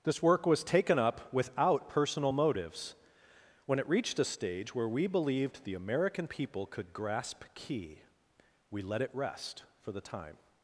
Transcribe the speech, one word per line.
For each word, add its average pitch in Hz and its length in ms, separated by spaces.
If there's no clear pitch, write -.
This - 180
work 175 260
was 160 160
taken 175 340
up 117 340
without 139 600
personal 143 440
motives. 131 640
When 135 140
it - 100
reached 220 300
a 143 60
stage 95 500
where 117 120
we 131 200
believed 139 560
the 98 100
American 139 540
people 107 420
could 90 260
grasp 107 520
key, 85 480
we 101 120
let 104 200
it 131 120
rest - 480
for - 120
the 98 80
time. 85 360